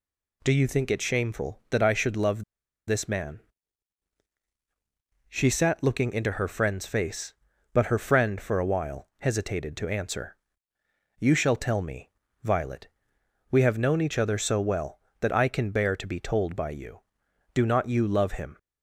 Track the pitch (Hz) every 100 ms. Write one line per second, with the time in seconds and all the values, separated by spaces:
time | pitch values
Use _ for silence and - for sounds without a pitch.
0 | _ _ _ _ - 135 131 139 131 101
1 | - 123 117 - 71 - _ 117 110 104
2 | 127 107 104 104 104 _ _ _ - 107
3 | - 101 76 78 _ _ _ _ _ _
4 | _ _ _ _ _ _ _ _ _ _
5 | _ _ _ - 131 - 165 - 131 -
6 | 120 113 110 95 95 - 107 98 - 113
7 | 85 - - _ _ _ _ 123 117 113
8 | - 139 113 95 - 98 90 95 76 69
9 | - _ 135 110 - 92 78 76 87 104
10 | 98 - 58 _ _ _ _ _ _ _
11 | _ _ 120 151 143 120 - 107 85 64
12 | - _ _ _ 110 92 69 64 - _
13 | _ _ _ _ _ 131 127 110 127 160
14 | 156 - 110 104 - 107 101 92 73 -
15 | _ _ 113 110 131 - 110 107 101 95
16 | 95 90 - 113 90 85 78 73 64 -
17 | _ _ _ _ _ - 113 120 - 120
18 | 110 101 98 - 73 - _ _